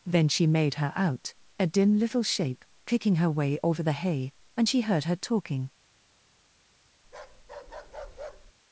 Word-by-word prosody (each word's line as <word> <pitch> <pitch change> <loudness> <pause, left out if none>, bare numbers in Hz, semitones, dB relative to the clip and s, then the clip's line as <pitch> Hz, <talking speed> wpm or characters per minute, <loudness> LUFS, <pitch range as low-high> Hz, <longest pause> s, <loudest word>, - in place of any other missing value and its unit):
Then 175 -3 +3
she 165 +3 +3
made 155 -3 +2
her 145 -1 -3
out, 175 -10 -2 0.3
a 190 - +3
dim 200 +5 +4
little 230 +2 0
shape, 150 - -2 0.2
kicking 220 -5 +1
her 170 +1 +3
way 150 -1 -1
over 170 0 0
the 160 - +1
hay, 140 -4 -3 0.2
and 230 -2 +3
she 255 +2 +3
heard 205 -11 0
her 175 +1 0
talking. 165 - -4
170 Hz, 140 wpm, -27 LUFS, 150-200 Hz, 0.3 s, dim